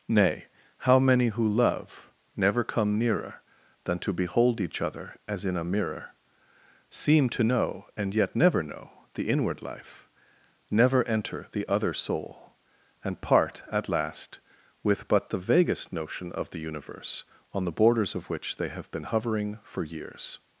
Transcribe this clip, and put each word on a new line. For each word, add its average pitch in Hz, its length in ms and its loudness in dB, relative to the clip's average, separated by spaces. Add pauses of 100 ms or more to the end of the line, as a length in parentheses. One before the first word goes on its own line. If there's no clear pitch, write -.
Nay, 101 380 2 (320)
how 131 220 6
many 127 280 4
who 110 200 0
love 104 640 0 (240)
never 104 280 2
come 104 340 0
nearer 107 460 -2 (400)
than 90 160 -2
to 98 140 -2
behold 113 460 2
each 90 220 -4
other 85 460 -8
as 101 180 -6
in 92 100 0
a 85 80 -2
mirror; 85 520 -4 (720)
seem 143 400 2
to - 140 0
know 98 420 0 (100)
and 101 200 -2
yet 104 200 2
never 123 280 4
know - 280 -10 (220)
the - 160 -2
inward 113 320 0
life; - 480 -12 (640)
never 123 360 4
enter 104 440 -4
the - 160 -4
other 101 260 0
soul; - 600 -6 (500)
and 98 180 -4
part 90 400 2 (100)
at 107 180 -4
last, 78 500 -4 (420)
with 101 260 0
but - 220 2
the - 80 -2
vaguest 113 560 0
notion 85 380 -6
of 85 180 -6
the 87 100 -10
universe - 640 -8 (300)
on 95 120 -2
the 87 120 -4
borders 113 380 4
of 85 140 -6
which - 260 -6
they 82 140 -4
have 82 200 -10
been 80 140 -6
hovering 110 580 -2
for - 220 -8
years? - 560 -10 (220)